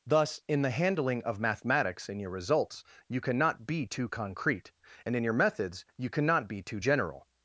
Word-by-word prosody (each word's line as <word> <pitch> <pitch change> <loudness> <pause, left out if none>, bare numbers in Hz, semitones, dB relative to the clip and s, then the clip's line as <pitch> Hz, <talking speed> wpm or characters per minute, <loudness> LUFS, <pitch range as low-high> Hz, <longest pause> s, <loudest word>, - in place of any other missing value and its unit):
Thus 155 0 +3
in 145 -2 +2
the 135 - +2
handling 140 -5 +1
of 115 -3 -3
mathematics 110 -1 +1
in 100 +1 -6
your 95 -3 -7
results 95 -1 0 0.2
you 125 +2 -3
cannot 130 -2 +1
be 155 -3 -1
too 120 +3 -4
concrete, 100 -4 -2 0.3
and 115 - -1
in 120 - +1
your 115 -1 +1
methods 95 - +1
you 125 0 -4
cannot 155 +3 +3
be 105 -3 -7
too 105 +3 -7
general. 115 - +1
125 Hz, 185 wpm, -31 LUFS, 105-150 Hz, 0.3 s, Thus